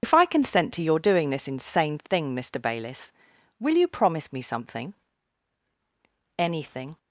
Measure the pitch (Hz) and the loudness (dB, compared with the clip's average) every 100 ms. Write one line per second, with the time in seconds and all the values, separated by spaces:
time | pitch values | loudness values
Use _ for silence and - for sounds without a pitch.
0 | - 320 349 311 262 185 151 - 160 160 | 4 4 6 4 4 2 2 -2 2 4
1 | 202 185 147 135 - 135 - 180 156 151 | 4 4 2 -2 -4 -8 -2 0 0 -4
2 | _ 180 147 127 127 131 117 117 113 131 | _ -2 -2 -6 -6 -6 -4 -6 -8 -12
3 | - _ _ _ _ _ 262 330 349 - | -16 _ _ _ _ _ 0 2 2 4
4 | 202 160 - 131 123 117 117 113 139 - | 2 2 -6 -8 -6 -6 -6 -10 -10 -14
5 | _ _ _ _ _ _ _ _ _ _ | _ _ _ _ _ _ _ _ _ _
6 | _ _ _ - 170 165 143 131 131 160 | _ _ _ -4 -2 -2 -8 -12 -12 -16
7 | _ | _